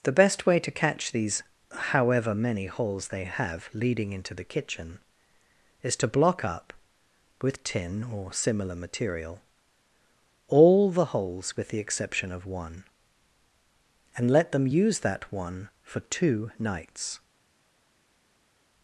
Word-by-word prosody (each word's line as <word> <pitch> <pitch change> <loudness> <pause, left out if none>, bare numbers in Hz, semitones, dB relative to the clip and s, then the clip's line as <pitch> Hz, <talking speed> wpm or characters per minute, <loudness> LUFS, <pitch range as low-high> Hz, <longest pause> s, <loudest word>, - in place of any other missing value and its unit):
The - - +2
best 195 -1 +6
way 175 -2 +7
to 165 - -5
catch 155 -3 0
these 110 -4 -1 0.3
however 120 -2 +2
many 105 -2 -2
holes 100 -1 -4
they 95 -1 -6
have 85 -1 -5
leading 110 -3 -1
into 95 -1 -9
the - - -11
kitchen 85 +3 -7 0.8
is - - 0
to - - +1
block 160 +5 +3
up 85 -6 -6 0.7
(with 130 +1 -2
tin 100 +2 -4
or 100 -5 -9
similar 100 -7 -1
material) 85 -1 -6 1.0
all 180 +6 +9
the 175 -2 +3
holes 95 -5 -4
with - - -6
the 110 - -3
exception 100 -2 -2
of 90 +1 -11
one, 90 0 -10 1.3
and 120 0 +2
let 160 +4 +5
them 135 -2 +2
use 180 +8 +3
that 95 +1 -4
one 95 +1 -8
for - - -8
two 115 -10 0
nights. 95 -8 -6
105 Hz, 130 wpm, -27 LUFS, 95-135 Hz, 1.3 s, all